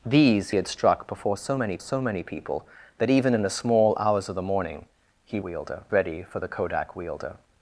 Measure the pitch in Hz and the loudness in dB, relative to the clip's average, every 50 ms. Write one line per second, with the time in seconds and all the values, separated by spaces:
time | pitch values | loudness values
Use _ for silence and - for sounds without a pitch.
0 | _ 117 127 151 151 127 110 101 95 - - 98 90 - - - - 101 85 - | _ 4 4 6 6 6 6 4 0 0 -2 -2 -2 -2 -4 2 4 4 4 2
1 | - - 101 - - 107 101 - - - 139 135 120 104 90 87 - - 135 135 | -2 -10 -12 -6 -4 -4 -4 -4 -4 -4 -2 -2 -2 -4 -4 -8 -6 -6 -4 -4
2 | 131 120 104 90 - - - 76 - - 71 71 - _ - - - _ _ - | -2 -2 -4 -4 -6 -8 -10 -10 -6 -6 -6 -6 -8 _ -20 -20 -20 _ _ -2
3 | 113 113 135 135 127 131 120 110 101 95 - - - 120 117 110 110 107 - - | 2 4 4 4 4 4 2 4 2 0 -2 -2 0 2 4 6 6 4 2 2
4 | 107 107 104 101 95 - 95 92 90 95 98 98 90 80 78 80 - _ _ _ | 0 0 0 0 -2 -4 -6 -6 -2 -2 -2 -2 -2 -4 -8 -12 -16 _ _ _
5 | _ _ _ _ _ _ - 104 92 90 85 78 73 - - - - _ 110 98 | _ _ _ _ _ _ -6 -6 -6 -6 -8 -8 -8 -8 -10 -12 -6 _ 2 2
6 | 92 87 80 85 87 - - 95 90 - - - 95 85 87 80 76 - - 92 | 2 2 -6 -10 -12 -10 -8 -8 -8 -6 -6 -6 -4 -4 -2 -4 -6 -6 -10 -10
7 | 87 82 71 - - 71 - - _ _ _ _ | -10 -8 -8 -8 -10 -12 -12 -14 _ _ _ _